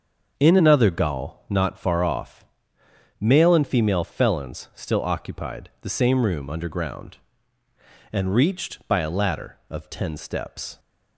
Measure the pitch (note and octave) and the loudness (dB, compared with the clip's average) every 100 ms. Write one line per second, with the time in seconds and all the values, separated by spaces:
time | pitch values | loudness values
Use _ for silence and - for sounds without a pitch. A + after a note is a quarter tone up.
0 | _ _ _ _ D3+ F#3 D#3 D3 A2 E2+ | _ _ _ _ 4 6 6 6 4 2
1 | D#2 C#2 C#2+ - _ G2 F#2 - F#2+ E2+ | -4 -4 -10 -14 _ 0 0 -2 -2 0
2 | F2 B1 G#1+ _ _ _ _ _ _ _ | 0 -2 -8 _ _ _ _ _ _ _
3 | _ _ G#2+ C#3+ E3+ E3+ C#3+ B2 G#2+ F#2 | _ _ 2 4 6 4 2 2 2 0
4 | E2+ - A#2+ E2 C2 - - - - G#2+ | -2 0 0 0 -6 -14 -18 -20 -4 -4
5 | D#2+ E2+ - E2 D2+ A1+ - _ G2+ - | -2 -4 -6 -10 -10 -10 -16 _ -10 -2
6 | B2 C3 A2+ D#2+ C2+ D#2+ E2 F2 D#2 G1+ | 0 2 0 -2 -4 -6 -4 -4 -6 -8
7 | G1+ - _ _ _ _ _ _ _ - | -14 -20 _ _ _ _ _ _ _ -20
8 | _ G#2 F#2 G#2 D#3+ F3+ - - _ F#2+ | _ -4 0 2 0 -2 -12 -14 _ -2
9 | D#2 F2+ G2+ E2 G#1 - _ D#2 - - | 0 -2 -2 -4 -10 -18 _ -12 -10 -8
10 | F2+ D2+ - D2+ - - - - _ _ | -6 -6 -8 -8 -8 -14 -16 -16 _ _
11 | _ | _